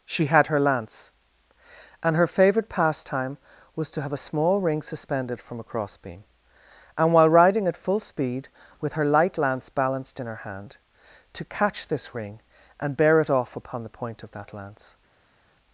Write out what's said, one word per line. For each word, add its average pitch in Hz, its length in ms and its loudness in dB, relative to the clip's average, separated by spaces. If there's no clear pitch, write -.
She - 200 0
had 147 220 4
her 151 120 0
lance. 131 520 -2
And, 165 120 2
her 170 120 4
favorite 196 420 2
pastime 147 680 -2
was 160 160 -4
to 160 100 -6
have 139 120 -6
a - 140 -2
small 165 320 0
ring 156 220 -2
suspended 127 580 -4
from 120 200 -12
a 113 40 -12
crossbeam, 101 600 -8
and 165 160 2
while 160 160 8
riding 185 380 6
at 170 100 -2
full 196 220 -2
speed, 131 500 -4
with 147 120 -4
her 156 120 0
light 151 320 2
lance 131 320 -2
balanced 131 500 -4
in 123 80 -8
her 113 220 -10
hand, 101 300 -12
to 165 100 -8
catch - 440 -2
this - 260 -6
ring 107 260 -10
and 143 160 -4
bear 160 240 6
it 156 100 0
off 127 280 0
upon 117 260 -10
the 110 120 -14
point 117 280 -10
of - 80 -20
that 104 220 -14
lance. 101 420 -16